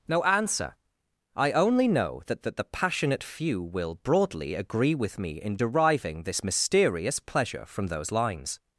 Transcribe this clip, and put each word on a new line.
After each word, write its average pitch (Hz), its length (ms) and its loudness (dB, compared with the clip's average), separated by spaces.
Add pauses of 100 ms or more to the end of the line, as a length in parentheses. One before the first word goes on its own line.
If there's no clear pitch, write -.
No 170 160 0
answer! 196 520 0 (600)
I 139 180 2
only 247 340 4
know 92 380 2
that - 160 -4
that - 160 -4
the - 80 -4
passionate - 580 -2
few 120 400 -4
will, 85 320 -4
broadly, 127 600 0
agree 113 400 0
with 113 240 -2
me 80 220 -6
in 104 160 -4
deriving 120 680 0
this 92 220 -4
mysterious 107 720 2
pleasure - 480 -4
from 98 220 -4
those 76 240 -4
lines. 104 480 -2 (180)